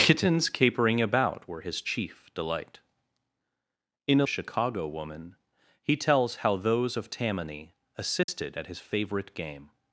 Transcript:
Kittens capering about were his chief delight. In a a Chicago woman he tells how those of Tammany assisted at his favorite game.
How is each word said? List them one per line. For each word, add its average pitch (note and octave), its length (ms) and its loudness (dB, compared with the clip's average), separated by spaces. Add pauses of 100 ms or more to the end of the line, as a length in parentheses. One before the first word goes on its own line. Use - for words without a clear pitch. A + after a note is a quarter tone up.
Kittens E3 480 2
capering A#2 540 4
about A2+ 480 0
were E2 120 -8
his F2 200 -6
chief - 520 -8
delight. D#2+ 460 -6 (1300)
In C#3 140 6
a C#3 60 4
a C#3 60 2
Chicago A2 580 -2
woman D#2 500 -8 (460)
he D3 140 2
tells C3+ 400 4
how G#2 200 2
those A2+ 400 2
of A2 140 -6
Tammany E2+ 640 -4 (220)
assisted - 600 -4
at D#2+ 120 -6
his F2+ 100 -10
favorite G2+ 560 -4
game. D2 380 -10 (200)